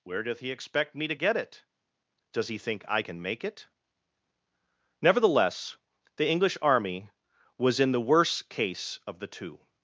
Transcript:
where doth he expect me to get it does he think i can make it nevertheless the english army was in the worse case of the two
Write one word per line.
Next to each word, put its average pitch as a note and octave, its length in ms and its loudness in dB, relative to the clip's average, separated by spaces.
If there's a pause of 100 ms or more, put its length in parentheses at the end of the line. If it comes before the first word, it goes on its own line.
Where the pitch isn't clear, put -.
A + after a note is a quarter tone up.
where F#2 200 -4
doth A#2 160 -4
he B2+ 120 -6
expect D3 440 -4
me D3+ 120 -4
to D#3 80 -4
get F3+ 240 0
it - 260 -8 (680)
does A2+ 160 -2
he A2+ 100 -6
think G#2+ 300 -6
i G#2+ 140 0
can E2+ 220 -6
make F#2+ 220 -6
it - 240 -8 (1300)
nevertheless E3 760 4 (400)
the D3+ 100 0
english F3 340 0
army G#2 480 2 (480)
was B2 220 2
in C3+ 120 4
the B2 100 2
worse D#3 420 2
case - 640 -6
of F#2 120 -12
the G2+ 80 -8
two D#2+ 320 -12 (240)